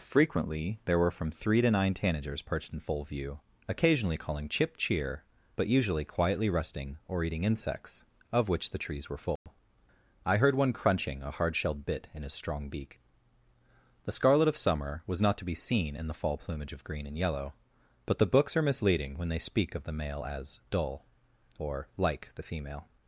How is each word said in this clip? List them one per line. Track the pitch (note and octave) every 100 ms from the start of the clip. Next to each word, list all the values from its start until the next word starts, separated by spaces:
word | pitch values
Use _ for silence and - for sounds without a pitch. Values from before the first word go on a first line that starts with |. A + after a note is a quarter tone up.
Frequently | - C#3 D#3+ E2 D#2 D#2 D#2+ A2
there | - F2
were | F2
from | - D#2+
three | - G#2+ A2
to | A#2+
nine | G#2 F#2+
tanagers | F#2 G2 D#2 C#2+ C#2+
perched | - D#2+ -
in | D#2
full | - D2
view, | C#2+ C#2+ C#2 C#2 _ _ -
occasionally | G#2+ E3 D3 G2+ D#2
calling | - D2 D2+
chip | - D#3+
cheer! | - - E2+ C2+ C#2 _ _ _
but | - F#2+
usually | C3 G#2+ D#2
quietly | D2 - F2 F2+ G#2+
resting | E2+ D#2+ - C#2 D2 -
or | F2+
eating | E2 D#2+
insects, | G2+ A2 - - - - - _ _
of | A#2 G#2
which | E2+ -
the | -
trees | - D2 -
were | C#2+
full. | - D2+ - _ _ _ _ _ _ _
I | F2+ G2+
heard | C#3
one | C3 C3+
crunching | - G#2+ F#2 - C#2
a | C#2
hard | - E2+
shelled | D#2+ E2 D2
bit | C#2+ D2 -
in | D#2
his | C#2
strong | - - D2 C#2+
beak. | C#2+ C#2 - _ _ _ _ _ _ _ _ _ _
The | -
scarlet | - C3 D3 D#3
of | -
summer | - D#2 C#2+ D2+
was | - F2+
not | G#2 G2
to |
be | F2
seen | E2+ - A#2+ D#2
in | C#2+ D#2+
the |
fall | D2+ D#2+ D2
plumage | - D#2 C#2+
of | C#2
green | - D2+
and | C#2+ D#2
yellow, | F2+ C#2+ C#2 - _ _ _ _ -
but | -
the |
books | G#2 C3 D3 E3
are |
misleading | D3 C3 G#2 E2 C#2 C2+
when | E2+
they | E2
speak | - - F2
of | -
the | -
male | D#2 D2 C#2+
as | B1+ C#2 C2+ - _
"dull," | F#2+ D2 C#2 _ _ _ _ _ -
or | D2+ C#2 - -
"like | F2 C#2+ - -
the |
female." | - D#2+ C#2+ D2 - _